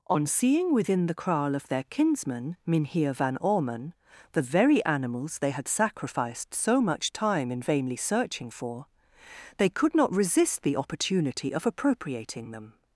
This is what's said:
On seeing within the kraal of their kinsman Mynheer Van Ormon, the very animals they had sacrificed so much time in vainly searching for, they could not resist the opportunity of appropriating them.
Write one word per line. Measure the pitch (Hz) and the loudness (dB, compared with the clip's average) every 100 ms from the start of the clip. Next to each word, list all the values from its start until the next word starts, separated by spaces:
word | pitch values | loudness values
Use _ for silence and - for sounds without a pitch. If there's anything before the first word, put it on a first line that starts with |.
| - | 2
On | 170 | 0
seeing | 147 - 247 302 359 | 2 2 4 4 4
within | 262 202 190 | 2 4 2
the | 170 | 2
kraal | 160 - 156 143 | 0 0 0 2
of | 139 - | -2 -2
their | 131 | -4
kinsman | - - 311 294 - 120 127 175 | -4 2 2 2 -2 -6 -8 -8
Mynheer | - 165 147 170 147 | 0 0 2 0 0
Van | 127 131 131 | 0 -2 0
Ormon, | 190 208 131 117 147 - _ - - | 0 0 -2 -6 -10 -16 _ -20 -4
the | 160 | -4
very | 127 170 262 294 | 0 4 4 4
animals | - 143 127 120 151 - | 2 0 -2 -4 -6 -2
they | 139 | -2
had | 127 131 | -2 -4
sacrificed | - 214 - 139 - 120 117 - | 0 0 -2 -6 -2 -4 -6 -8
so | - - 262 | -4 2 2
much | 214 151 - | 2 0 -4
time | - 214 185 123 | -2 0 0 -2
in | 123 | -2
vainly | 123 147 127 | 0 0 0
searching | 123 - 214 - - 120 | -4 -2 0 -2 -6 -12
for, | - 120 120 147 _ _ _ - - - - | -8 -8 -8 -14 _ _ _ -20 -20 -20 0
they | 190 | 0
could | - 302 | 2 2
not | 311 262 | 4 2
resist | 185 185 - 339 - | 2 2 4 2 2
the | - | 0
opportunity | 139 - 151 - 190 143 - 135 | 0 -4 -4 0 2 0 -2 -4
of | 147 | -2
appropriating | 240 - 285 247 160 123 110 127 113 | -2 0 0 0 -4 -8 -10 -12 -12
them. | 113 110 _ _ | -12 -16 _ _